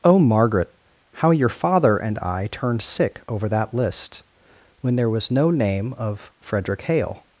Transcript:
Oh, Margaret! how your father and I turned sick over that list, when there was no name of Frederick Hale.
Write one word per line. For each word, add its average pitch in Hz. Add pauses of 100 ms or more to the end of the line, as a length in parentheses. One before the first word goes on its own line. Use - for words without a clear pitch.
Oh, 175
Margaret! 110 (420)
how 160
your 147
father 160
and 107
I 92
turned 117
sick -
over 107
that 107
list, - (580)
when 123
there 120
was 110
no 143
name 104
of 107
Frederick 98
Hale. 151 (160)